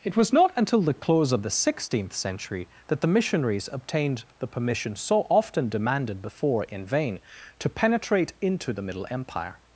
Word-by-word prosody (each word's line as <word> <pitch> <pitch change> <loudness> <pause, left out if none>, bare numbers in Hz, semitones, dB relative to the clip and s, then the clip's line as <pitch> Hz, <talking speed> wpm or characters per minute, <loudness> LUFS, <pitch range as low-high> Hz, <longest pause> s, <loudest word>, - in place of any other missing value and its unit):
It 200 0 -4
was 230 +2 +5
not 360 +5 +8
until 230 -1 +4
the 150 -6 +2
close 160 -3 +3
of 125 -5 +1
the 110 - -4
sixteenth 125 - 0
century 95 -1 -5 0.2
that 155 -2 -1
the 165 +1 +3
missionaries 155 - +1
obtained 135 -2 -2 0.2
the 130 - -5
permission, 120 -3 -3
so 210 - +1
often 160 - +3
demanded 110 -2 -2
before 110 +1 -1
in 95 -2 -10
vain, 140 - -1 0.4
to - - -1
penetrate 225 -6 +2
into 190 -2 -1
the 100 - -7
Middle 95 0 -7
Empire. 130 +1 -7
135 Hz, 170 wpm, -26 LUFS, -, 0.4 s, not